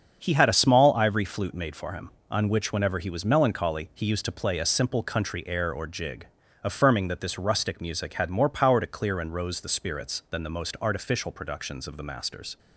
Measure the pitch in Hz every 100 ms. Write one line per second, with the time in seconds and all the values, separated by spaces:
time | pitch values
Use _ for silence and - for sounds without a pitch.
0 | _ _ - 147 131 - 135 127 143 113
1 | 107 107 98 - 95 90 80 73 78 90
2 | - _ _ 104 104 107 - 127 101 92
3 | 90 85 101 151 135 101 87 78 80 -
4 | 107 107 - - 107 87 82 - 127 123
5 | - 113 98 95 - 87 87 69 78 -
6 | 78 58 - _ _ _ 104 - 139 110
7 | 92 90 92 - 95 107 - - 85 80
8 | 80 - 85 92 143 - 135 123 92 -
9 | 107 92 80 85 87 87 78 - 90 73
10 | - - _ 85 80 82 82 - 110 104
11 | - 123 87 - 73 71 - 67 73 71
12 | 73 64 - - - - _